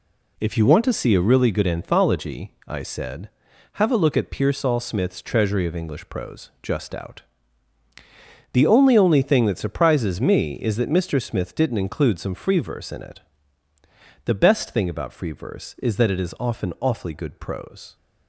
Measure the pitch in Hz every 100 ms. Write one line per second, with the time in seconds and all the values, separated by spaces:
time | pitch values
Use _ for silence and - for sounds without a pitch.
0 | _ _ _ _ 107 - 110 185 240 -
1 | 123 95 95 131 123 98 90 82 - 175
2 | 170 85 76 65 95 _ - 73 69 -
3 | 65 69 - _ _ _ _ - 220 240
4 | 160 135 98 - 139 135 131 120 - 107
5 | 90 - - 117 104 101 87 85 82 73
6 | - - 55 50 - _ - 78 - -
7 | 50 - _ _ _ _ _ _ _ -
8 | _ - - - _ - 147 240 269 233
9 | 185 147 139 135 110 90 - - 165 156
10 | 107 90 143 175 78 69 110 107 120 170
11 | - 139 - 98 90 - 156 113 95 -
12 | 139 92 101 92 - 190 98 55 - 64
13 | 50 - _ _ _ _ _ _ _ _
14 | - _ - 101 175 220 - 120 90 78
15 | 64 - 85 73 50 - - - 120 101
16 | 113 92 87 - 123 113 92 - 131 117
17 | 87 76 78 - - 65 - - - _
18 | _ _